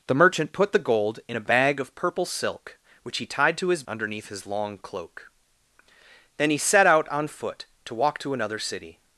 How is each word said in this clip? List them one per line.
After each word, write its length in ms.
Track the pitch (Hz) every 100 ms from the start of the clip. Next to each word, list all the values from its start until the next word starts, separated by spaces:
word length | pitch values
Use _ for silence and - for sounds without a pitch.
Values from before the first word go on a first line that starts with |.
| -
The 80 |
merchant 360 | 135 180 175 151
put 200 | - 202
the 80 | 208
gold 400 | 135 110 104 113 -
in 100 |
a 60 | 113
bag 400 | 107 120 139 143
of 140 | 160
purple 300 | - 180 180
silk 540 | 180 - 110 - - - _ _
which 140 | 120 -
he 80 | 120
tied 300 | - 147 165
to 120 | 185
his 140 | 175 127
underneath 420 | 110 107 107 -
his 160 | 101
long 320 | 92 101 104 101
cloak. 540 | - 98 82 - - _ _ _ _ _ _ _ - - _ -
Then 140 | 151
he 80 | 147
set 260 | - 202
out 240 | 185 160 -
on 180 | 147 151
foot 380 | - 107 - - _
to 100 | -
walk 240 | 113 147 -
to 160 | 143
another 240 | 131 107 107
city. 400 | - 98 85 - _